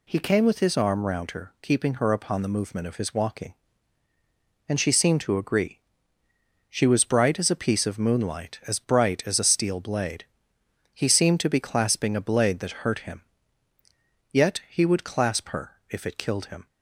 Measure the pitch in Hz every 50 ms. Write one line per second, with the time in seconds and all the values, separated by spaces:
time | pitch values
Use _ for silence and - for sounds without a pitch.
0 | _ _ - 160 - - 190 208 226 226 214 - 190 180 - 131 110 101 98 104
1 | 104 98 92 87 87 - - 87 87 - _ _ - - 143 135 - 143 131 -
2 | 120 107 107 107 - - 104 98 98 98 101 104 101 - - 92 85 87 - -
3 | 104 - - 110 107 110 - - - - - _ _ _ _ _ _ _ _ _
4 | _ _ _ _ _ _ _ _ _ _ _ _ _ - 147 139 - 147 131 -
5 | - 170 165 147 - - 101 98 98 - - 107 92 - - _ _ _ _ _
6 | _ _ _ _ _ _ _ _ _ _ _ _ _ _ - - 139 127 123 110
7 | - _ 127 117 120 139 160 - 175 - 175 _ - - 110 - - 110 101 110
8 | 107 113 120 123 110 90 78 82 80 - - - - - 107 - _ - 127 123
9 | 117 104 90 - - 104 95 101 101 - - - 113 98 95 92 92 107 104 104
10 | 98 82 82 - - _ _ _ _ _ _ _ _ _ _ _ _ _ _ -
11 | 156 131 - - 165 170 170 165 - 151 147 135 - - - 117 113 110 - -
12 | - 107 107 104 101 - 110 117 117 104 90 85 - 87 - - - 113 110 -
13 | - - 87 87 _ _ _ _ _ _ _ _ _ _ _ _ _ _ _ _
14 | _ _ _ _ _ _ - 135 147 185 - - - _ - - 170 170 180 175
15 | - - - - 123 117 107 - - - - 78 - - _ _ _ _ - 98
16 | - 87 - - - - 104 101 95 - 101 95 - _ _ _